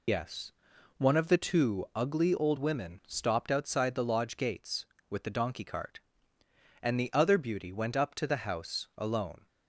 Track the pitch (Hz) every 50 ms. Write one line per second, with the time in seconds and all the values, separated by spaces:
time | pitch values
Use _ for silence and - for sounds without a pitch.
0 | _ - 104 85 85 - - - - - _ _ _ _ _ - - - _ _
1 | 135 131 143 160 160 160 180 170 - - - 170 143 117 101 92 90 - _ 110
2 | 127 143 151 156 170 180 175 - 151 151 147 139 135 156 156 127 92 85 85 -
3 | _ - - - - 120 110 117 - - 139 139 143 - - 143 127 127 127 135
4 | 123 117 113 113 120 117 - - 135 120 95 - _ - - - - _ _ _
5 | _ _ 101 98 - 110 101 120 117 127 127 - 101 - - 80 - - _ -
6 | _ _ _ _ _ _ _ _ _ _ _ _ _ - _ - - 113 123 123
7 | 123 123 - 139 165 185 202 185 131 117 107 95 90 90 92 101 110 117 120 135
8 | 143 - - - 160 135 151 123 - 104 90 82 85 - - - - _ _ -
9 | 107 110 113 110 98 80 76 - 90 _ _ _ _